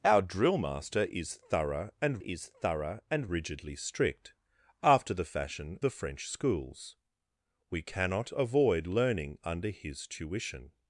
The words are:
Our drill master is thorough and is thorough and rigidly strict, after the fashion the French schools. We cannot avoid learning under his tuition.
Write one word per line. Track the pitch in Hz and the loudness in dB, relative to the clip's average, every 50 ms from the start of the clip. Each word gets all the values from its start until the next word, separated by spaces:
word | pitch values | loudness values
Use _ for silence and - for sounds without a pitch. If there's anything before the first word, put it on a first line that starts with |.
| - | 8
Our | 101 107 101 95 | 8 6 6 6
drill | 90 90 92 117 170 190 | 2 0 4 4 4 4
master | 151 90 71 69 69 - - - 107 104 | 4 0 0 -2 -4 -6 -2 0 0 0
is | - - 87 82 - - | 2 0 -4 -4 -4 -8
thorough | - - - - 85 78 73 71 73 92 107 _ _ | -12 -4 0 0 2 2 2 0 -2 -4 -6 _ _
and | 151 147 135 | 0 0 0
is | 101 - - - - - | -2 -4 -8 -8 -8 -8
thorough | - _ _ - 87 82 76 76 76 98 110 _ _ | -16 _ _ 0 0 0 0 -2 -4 -6 -8 _ _
and | 156 151 131 87 | -4 -4 -2 0
rigidly | 87 82 80 - 78 71 - 76 71 | -2 -2 -2 -4 -8 -8 -8 -10 -10
strict, | - - - - - 139 90 - _ _ - _ _ _ _ _ _ _ _ _ _ | -8 -10 -10 -2 0 0 0 0 _ _ -20 _ _ _ _ _ _ _ _ _ _
after | - 147 139 127 - - 98 | 6 6 6 6 6 -2 -2
the | 90 82 | -2 -4
fashion | - - 76 71 69 - - 73 76 90 - | -2 -2 -4 -4 -4 -6 -10 -8 -10 -6 -2
the | - 131 | -2 -2
French | - - - 73 69 - - - | -2 -2 -6 -6 -6 -8 -10 -10
schools. | - - - 135 101 76 65 64 - - - - - _ _ _ _ _ _ _ _ _ _ _ _ _ _ _ | -6 -2 0 0 0 0 -4 -8 -12 -16 -16 -18 -18 _ _ _ _ _ _ _ _ _ _ _ _ _ _ _
We | 90 82 | -6 -6
cannot | 80 - - 98 92 92 95 101 120 - - | -6 -4 -2 -2 0 2 0 0 -2 -2 -2
avoid | - 135 113 123 143 143 117 90 82 80 | -2 -2 2 4 4 6 6 4 2 0
learning | 87 92 113 123 127 113 87 73 71 71 - - | 0 2 2 2 2 2 0 -2 -6 -8 -8 -6
under | 82 85 87 90 107 | -4 -4 -2 -4 -4
his | 98 - - 78 69 - - | -6 -6 -10 -10 -8 -10 -12
tuition. | - - - 82 78 90 113 - - - 65 62 71 _ _ _ | -12 -10 -10 -8 -6 -4 -4 -6 -6 -10 -10 -14 -16 _ _ _